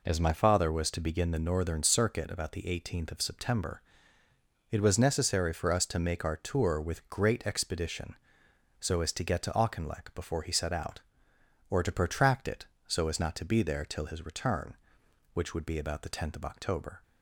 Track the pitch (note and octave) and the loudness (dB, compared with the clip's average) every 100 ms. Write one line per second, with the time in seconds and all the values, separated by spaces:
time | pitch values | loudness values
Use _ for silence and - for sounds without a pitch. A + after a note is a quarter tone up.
0 | - D#2+ E2 D#2 A2 G#2 E2 D#2+ D#2+ - | 0 2 2 4 6 6 4 0 -2 -2
1 | E2 E2+ E2+ E2 D#2+ F#2 E2+ D#2+ - - | -2 0 0 0 0 0 0 2 4 4
2 | A2+ - E2 F2 D#2 F#2 F2+ F2 - F2 | 2 0 -6 -6 -6 -6 -4 -4 -4 -6
3 | E2 - - - - A#2 D#2+ - _ _ | -6 -4 -6 -4 -2 -2 -2 -8 _ _
4 | _ _ _ _ _ _ _ G#2+ G#2 G2 | _ _ _ _ _ _ _ 4 6 8
5 | C3+ C#3+ B2+ G2 E2+ - F2 F2 - F2+ | 6 4 2 2 0 0 2 2 2 0
6 | E2+ F2 D#2+ D#2 - C#3 G2 D2+ D#2 D#2+ | 0 0 -2 -4 -2 2 2 2 -2 -6
7 | _ - G#2 A#2+ G2+ - - F2 E2 - | _ 2 2 2 -2 -4 -4 -2 -4 -4
8 | - - _ _ _ _ _ _ - F2 | -10 -14 _ _ _ _ _ _ 0 0
9 | E2 - E2+ F2 - G#2 A2+ - D2+ - | 0 -2 0 0 0 2 2 0 -6 -8
10 | - - - A#2+ - - E2+ E2+ D2+ - | -12 -14 -6 -4 -2 -2 0 -2 -4 -12
11 | _ _ _ _ _ _ _ F#2 F2 - | _ _ _ _ _ _ _ 0 0 0
12 | G#2 - C3+ B2+ - - - _ - - | 0 4 2 2 -4 -8 -12 _ -4 0
13 | D#2+ D#2 D#2+ - E2 A2+ D#2+ C#2+ C#2+ - | 0 0 -2 -4 0 2 2 -2 -4 -6
14 | D#2 E2 D#2 - B2+ F2 - - _ _ | -6 -8 -10 -4 -2 -2 -4 -16 _ _
15 | _ _ _ - E2+ E2+ D#2 D#2 D2 D2+ | _ _ _ -4 -4 -4 -4 -4 -4 -6
16 | - - D#2 - C#2+ - - E2+ - - | -8 -6 -6 -6 -10 -6 -4 -4 -4 -16
17 | _ _ | _ _